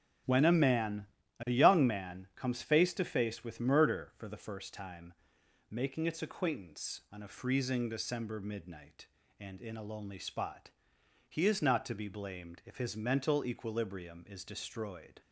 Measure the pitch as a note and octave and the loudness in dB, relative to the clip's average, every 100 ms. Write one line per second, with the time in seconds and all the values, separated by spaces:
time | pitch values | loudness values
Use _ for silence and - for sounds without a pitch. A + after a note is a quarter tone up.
0 | _ _ - B2+ D#3+ F3 C#3 A#2+ A2 G#2 | _ _ 2 6 6 8 6 4 0 -4
1 | G2+ _ _ _ B2 B2 E3 F#3+ B2+ G2+ | -8 _ _ _ -2 8 8 10 4 2
2 | F#2 F#2 F#2 - B2 A#2+ - D#3 F3 - | -4 -10 -14 -4 -4 -2 4 4 4 0
3 | B2 C3+ A2+ - A#2 - A#2+ C#3+ D3 F#2+ | -2 0 0 -2 -10 -2 2 6 4 2
4 | D2+ _ G#2+ G2 - G2 - - F#2+ F2 | -6 _ -12 -10 -8 -10 -10 -10 -10 -10
5 | E2+ - _ _ _ _ _ A2 C#3 D#3+ | -14 -20 _ _ _ _ _ -4 -2 0
6 | E3 D#3+ - - F3 C3+ F2 D2 - - | -2 -2 -10 -2 -2 -2 -10 -12 -10 -10
7 | _ G#2 G#2 - B2+ C3+ B2+ B2+ A#2+ A2 | _ -12 -12 -6 0 2 2 0 0 -4
8 | - A#2+ A2 A2 G2+ G#2 E2+ D#2 C#2+ - | -4 -4 -4 -4 -4 -6 -8 -12 -14 -20
9 | - _ _ _ G2+ G2 A#2 A2+ G#2+ G#2+ | -20 _ _ _ -12 -10 -8 -8 -6 -6
10 | G2+ F#2+ - - F2+ D2 - _ _ _ | -8 -8 -6 -4 -4 -6 -20 _ _ _
11 | _ _ _ - F#3+ G#3 C#3+ A#2 - G#2 | _ _ _ 0 2 4 4 2 0 -6
12 | G#2 G#2 G2 F#2 F2 E2+ - - A#2+ G#2+ | -6 -6 -6 -6 -10 -14 -16 -6 -6 -2
13 | A2+ C3+ D#3+ D3 B2 A#2 A2+ A2 G#2+ F#2+ | 0 2 2 0 0 -4 -4 -2 -4 -6
14 | E2+ E2+ F2+ G2 - G2+ - A#2 G#2+ F2 | -10 -14 -14 -14 -10 -10 -8 -6 -6 -8
15 | C#2+ - _ | -16 -20 _